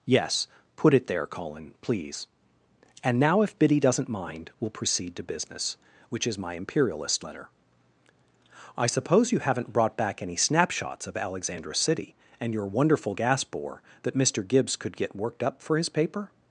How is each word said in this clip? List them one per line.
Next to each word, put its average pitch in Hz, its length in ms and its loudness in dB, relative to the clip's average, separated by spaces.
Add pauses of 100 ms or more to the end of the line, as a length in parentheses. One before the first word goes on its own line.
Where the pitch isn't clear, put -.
Yes, 117 420 2 (280)
put - 180 6
it 131 140 4
there, 85 200 -2
Colin, 78 540 -10
please... 85 460 -4 (760)
And 123 160 4
now, 160 220 6
if 202 160 -2
Biddy 147 220 6
doesn't 127 300 2
mind, 82 500 -8
we'll 110 100 -4
proceed - 460 -4
to - 80 -8
business, - 520 -8 (340)
which 117 180 -4
is 107 100 -2
my 87 160 -6
IMPERIALIST 87 720 -2
Letter. 76 260 -12 (1300)
I 120 100 0
suppose 196 440 2
you 185 80 2
haven't 120 340 -2
brought 113 220 2
back 104 260 -4
any 87 140 -8
snapshots 151 720 0
of 98 100 -10
Alexandra 90 600 -6
City - 400 -2 (240)
and 117 120 -2
your 104 140 -2
wonderful 117 480 2
Gas 120 320 0
Bore 71 380 -8 (180)
that - 140 -4
Mister 127 280 2
Gibbs 120 340 2
could - 200 -8
get - 180 -4
worked 110 280 -6
up 131 180 -4
for 156 160 -2
his 170 140 -2
paper?' 170 400 -4 (200)